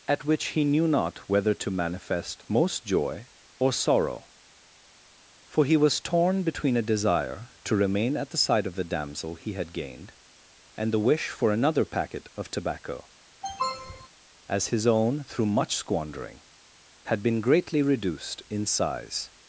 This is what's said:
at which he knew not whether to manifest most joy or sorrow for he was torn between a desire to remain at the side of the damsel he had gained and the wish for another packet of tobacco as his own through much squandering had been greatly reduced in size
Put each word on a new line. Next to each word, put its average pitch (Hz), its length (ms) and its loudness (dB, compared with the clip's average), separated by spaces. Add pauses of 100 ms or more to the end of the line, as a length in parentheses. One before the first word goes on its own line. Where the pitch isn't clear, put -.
at 143 180 0
which 151 220 2
he 151 180 2
knew 151 220 4
not 107 320 0 (100)
whether 101 240 4
to - 180 -2
manifest 87 800 -2
most 139 340 2
joy 87 440 0 (320)
or 131 140 2
sorrow 80 560 0 (1160)
for 151 200 2
he 156 120 4
was 147 240 4
torn 180 440 0
between 143 320 0
a 113 120 0
desire 95 640 0 (140)
to 117 100 0
remain 101 420 2
at 131 140 -6
the - 60 -6
side 110 280 2
of 92 120 -6
the 92 80 -2
damsel 80 500 -4
he 98 200 -8
had 85 180 -6
gained 73 400 -10 (640)
and 110 160 0
the 107 80 2
wish 135 300 2
for 113 200 2
another 127 340 2
packet - 520 -4
of 101 120 -8
tobacco 78 600 -6 (1400)
as 101 200 -2
his 113 200 0
own 117 360 2
through - 240 -2
much 104 280 0
squandering 69 680 -6 (640)
had 107 140 -2
been 113 200 2
greatly 147 400 2
reduced 107 680 -2
in 104 160 -2
size 64 680 -4 (160)